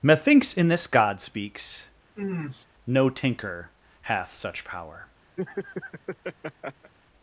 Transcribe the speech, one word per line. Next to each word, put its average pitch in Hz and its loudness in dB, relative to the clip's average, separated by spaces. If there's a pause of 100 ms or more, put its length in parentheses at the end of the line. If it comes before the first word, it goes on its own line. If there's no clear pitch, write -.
"Methinks 156 6
in 170 4
this 170 2
God 104 4
speaks, - -10 (960)
No 131 4
tinker 107 -4 (320)
hath 95 -4
such - -8
power." 82 -14 (2250)